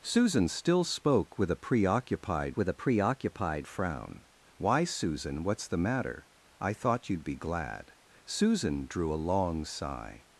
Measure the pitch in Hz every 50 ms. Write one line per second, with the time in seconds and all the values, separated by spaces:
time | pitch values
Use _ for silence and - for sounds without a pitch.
0 | - - - 233 247 226 170 123 87 78 - - - 170 175 180 170 - - -
1 | - 151 139 104 82 - - - 101 82 82 - - - 135 117 98 92 98 123
2 | - - 101 - - - 87 76 71 71 65 117 98 90 - - - 143 123 101
3 | 98 110 131 - - 101 - - 104 82 78 76 69 - - - 95 87 78 62
4 | 50 50 50 50 - _ _ _ _ - _ - 87 98 120 147 175 170 - -
5 | - 87 76 69 - 80 69 76 82 98 107 - - - 95 85 87 107 127 131
6 | - 62 62 - - _ _ _ _ - - _ - 98 110 - - 127 117 123
7 | - - 98 82 73 80 69 67 - 80 85 85 76 58 52 50 - - - -
8 | _ _ - - - - - - 208 220 226 185 - 90 73 71 67 - - 90
9 | 85 78 78 78 78 85 92 98 95 87 82 80 76 - - - - 71 69 60
10 | 55 52 52 57 - _ _